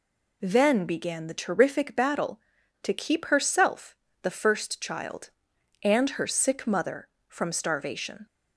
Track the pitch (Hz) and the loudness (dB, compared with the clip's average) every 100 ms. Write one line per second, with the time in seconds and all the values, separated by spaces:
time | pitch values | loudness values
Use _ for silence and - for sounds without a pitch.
0 | _ _ _ _ 190 226 294 233 175 165 | _ _ _ _ 2 4 6 4 0 -4
1 | 175 165 160 160 - 180 269 285 285 - | -4 -6 -8 -8 -4 6 6 6 -2 0
2 | 262 285 - - _ _ _ _ - 202 | 0 0 -4 -6 _ _ _ _ -6 -4
3 | - 320 - 285 - - 370 - - _ | -2 -4 2 2 2 2 2 2 -16 _
4 | _ _ 190 - 220 208 - - - 156 | _ _ -8 0 0 0 -4 -8 -8 -8
5 | - - - _ _ _ _ _ 208 220 | -8 -10 -14 _ _ _ _ _ 2 4
6 | 269 - 156 - - 269 - 196 151 147 | 2 -2 -4 0 0 0 -2 -2 -2 -8
7 | - _ _ - 170 165 175 147 143 - | -14 _ _ -6 -4 -2 -2 -4 -4 -8
8 | - - 214 _ _ | -10 -12 -20 _ _